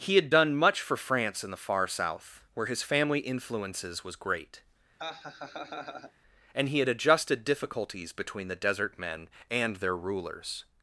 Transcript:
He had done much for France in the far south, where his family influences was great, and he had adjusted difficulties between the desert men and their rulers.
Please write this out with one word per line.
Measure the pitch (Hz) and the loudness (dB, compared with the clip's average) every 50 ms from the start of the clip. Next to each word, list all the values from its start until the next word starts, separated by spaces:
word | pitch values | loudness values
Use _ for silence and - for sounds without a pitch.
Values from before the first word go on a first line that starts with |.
He | - - 196 | 0 6 6
had | 190 160 135 | 6 6 8
done | 156 160 160 151 143 | 6 6 8 6 4
much | 143 160 196 196 - | 6 6 4 4 4
for | - - 139 | -2 -2 -4
France | - - - 131 127 113 104 98 - - | -4 0 0 0 2 2 0 -2 -6 -8
in | 98 | -8
the | 95 | -8
far | - - - 101 95 92 | -8 -2 0 2 2 2
south, | 90 - - 90 85 80 82 - - - - - _ _ | 0 0 -2 -2 -2 -2 -6 -10 -18 -20 -20 -20 _ _
where | 117 113 | -4 -2
his | 110 123 - - | -2 -2 -4 -2
family | - 147 143 151 147 147 143 | 0 2 2 4 4 2 0
influences | - 127 127 123 - - 120 110 98 95 95 - - 90 87 - - | 0 -2 -6 -6 -4 -4 -4 -4 -4 -4 -6 -8 -8 -8 -8 -8 -10
was | 92 87 | -10 -12
great, | - - 95 92 82 76 _ - - _ _ _ _ _ _ _ _ 160 160 151 - - 151 - - 147 - - 165 147 - - 151 139 143 139 131 - - _ _ _ - _ _ _ _ - | -8 -2 -2 -2 -2 -4 _ -20 -20 _ _ _ _ _ _ _ _ -10 -10 -10 -10 -16 -16 -14 -14 -16 -14 -12 -14 -12 -10 -10 -10 -10 -12 -14 -14 -16 -18 _ _ _ -20 _ _ _ _ -2
and | 135 139 135 | 0 0 2
he | 147 147 | 2 2
had | 131 127 | 4 2
adjusted | 120 113 - 151 156 160 - - 147 117 110 | 2 2 6 6 6 6 6 0 -2 0 2
difficulties | 139 143 - - - - 120 104 - - 92 87 82 | 0 0 0 -2 -6 -4 -4 -4 -4 -6 -10 -10 -10
between | - - 98 - - 104 95 | -8 -8 -8 -6 -6 -8 -6
the | 92 92 | -6 -6
desert | 87 - 101 101 98 101 101 - - | 0 2 2 2 2 -2 -4 -2 -6
men | 90 85 80 80 82 - - - - _ | -6 -6 -6 -8 -12 -16 -20 -20 -8 _
and | 117 123 117 113 104 | 0 0 0 0 -2
their | 95 98 92 92 | 0 0 0 0
rulers. | 87 85 95 101 95 87 82 - - - - - - - _ _ _ | 0 -2 -2 -2 -2 -4 -6 -10 -10 -10 -10 -10 -10 -12 _ _ _